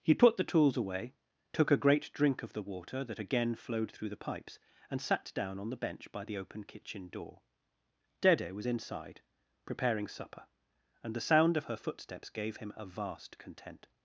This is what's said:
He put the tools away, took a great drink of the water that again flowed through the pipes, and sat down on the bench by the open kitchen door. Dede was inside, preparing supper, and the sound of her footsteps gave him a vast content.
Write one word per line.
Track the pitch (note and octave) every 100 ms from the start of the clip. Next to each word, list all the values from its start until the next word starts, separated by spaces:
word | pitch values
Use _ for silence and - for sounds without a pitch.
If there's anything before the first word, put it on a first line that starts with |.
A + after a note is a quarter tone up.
He | -
put | D#3 A#3+ A3
the |
tools | F3+ E3 D3 B2+
away, | F#2+ F#2 A#2+ _ _ _ _
took | - D3+
a | C3+
great | C#3+ D3 -
drink | - C#3+ C3
of | A2+
the | A2
water | G2 F#2 F2 C3
that | A#2+ A2
again | G2+ B2 A#2
flowed | A2+ - A2+ G#2+
through | - G#2+
the | G2+
pipes, | - F2+ - - _ _ _
and | C3+
sat | - G3 -
down | - G2 G2
on | G#2
the | A#2+
bench | G2+ F2 -
by | G2+
the | G2 G2+
open | F#2+ A2
kitchen | G2+ G#2 - G2+ F2+
door. | G#2 E2+ E2+ _ _ _ _ _ _ _ _
Dede | F#3+ D#3 F2+
was | G2 A#2
inside, | A#2+ - F2+ D#2+ - _ _ _ _ -
preparing | B2 B2 A2 G#2
supper, | - - - - _ _ _ _ _
and | A#2
the | A2
sound | - D#3 E3 D#3+
of | -
her |
footsteps | A2+ - - - F2+ -
gave | - G#2+ G#2
him | G#2 -
a | G2
vast | F2+ G2+ E2+ - -
content. | - E2 - E2 - _